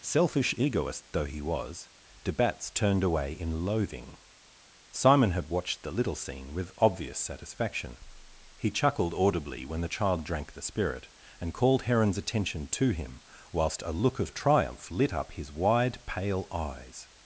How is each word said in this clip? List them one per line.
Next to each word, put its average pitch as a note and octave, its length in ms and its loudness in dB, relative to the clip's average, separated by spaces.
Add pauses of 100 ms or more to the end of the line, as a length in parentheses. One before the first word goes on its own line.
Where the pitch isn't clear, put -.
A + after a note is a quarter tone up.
Selfish D3+ 540 2
egoist G2+ 540 0
though D2+ 180 0
he D2 140 -6
was, D2+ 460 -4 (340)
de F2+ 100 -2
Batz - 380 0
turned G2 320 4
away D2+ 300 2
in E2 320 -2
loathing. G2 520 -4 (720)
Simon B2+ 400 6
had E2+ 180 0
watched F2 360 -4
the D2 80 -6
little F2 240 0
scene C2+ 400 -10
with F2 240 -4
obvious F2+ 400 2
satisfaction. - 800 -6 (580)
He G#2+ 140 0
chuckled G2+ 420 0
audibly D#2 500 2
when D#2+ 180 -4
the E2+ 140 -2
child F#2 300 0
drank D#2 280 -4
the D2 100 -12
spirit, D2 460 -2 (300)
and E2+ 140 -4
called B2+ 300 4
Heron's A2 340 4
attention F2+ 520 -2
to C3+ 200 2
him, C2+ 320 -4 (300)
whilst D#2+ 320 0
a D#2+ 100 -2
look G#2+ 260 2
of F2+ 140 -2
triumph G2+ 560 2
lit G#2 240 2
up D2 200 -4
his C#2+ 200 -10
wide, A2+ 540 2
pale F#2+ 420 -2
eyes. C2 580 -8 (180)